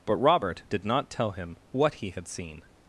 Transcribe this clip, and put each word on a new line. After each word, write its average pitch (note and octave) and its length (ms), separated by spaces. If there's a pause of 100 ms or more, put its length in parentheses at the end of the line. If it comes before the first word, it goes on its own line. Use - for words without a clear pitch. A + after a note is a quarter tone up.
But G#2+ 120
Robert A#2+ 520
did G2+ 140
not B2 260
tell A2 220
him E2+ 260 (140)
what C#3+ 240
he G2+ 160
had F2+ 160
seen. D#2+ 340 (260)